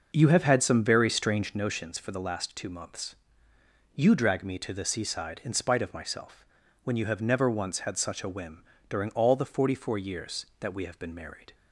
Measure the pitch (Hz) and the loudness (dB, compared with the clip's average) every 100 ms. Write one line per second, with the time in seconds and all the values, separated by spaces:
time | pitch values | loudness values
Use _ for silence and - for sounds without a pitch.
0 | _ 151 151 165 147 131 - 120 110 117 | _ 6 8 8 6 4 6 4 6 6
1 | 113 - 113 104 101 101 104 - 82 - | 4 0 0 -2 -2 -4 -4 -4 -10 -12
2 | - 95 92 87 - - 101 87 85 - | -8 -6 -6 -6 -8 -10 -10 -10 -14 -12
3 | - - _ _ _ _ _ _ _ - | -12 -14 _ _ _ _ _ _ _ 2
4 | 165 180 113 90 95 92 - 98 92 - | 4 6 4 2 -4 -8 -8 -6 -4 -4
5 | 104 - 82 82 - 110 - 123 98 82 | -4 -6 -8 -10 -6 -4 0 0 -2 -8
6 | - - - - _ _ _ _ - 117 | -10 -10 -12 -20 _ _ _ _ -4 -2
7 | 104 101 110 131 131 107 95 - - 95 | -2 -2 0 2 2 0 -4 -6 -6 -4
8 | - 95 101 95 85 78 _ _ _ 104 | -4 -6 -8 -8 -12 -16 _ _ _ -4
9 | 104 113 117 131 135 - 139 131 - 107 | -4 2 4 4 0 0 0 0 -4 -4
10 | 95 90 - - - _ 107 95 87 - | -4 -8 -8 -12 -12 _ -8 -6 -8 -8
11 | 85 85 82 - - _ _ | -12 -10 -14 -16 -20 _ _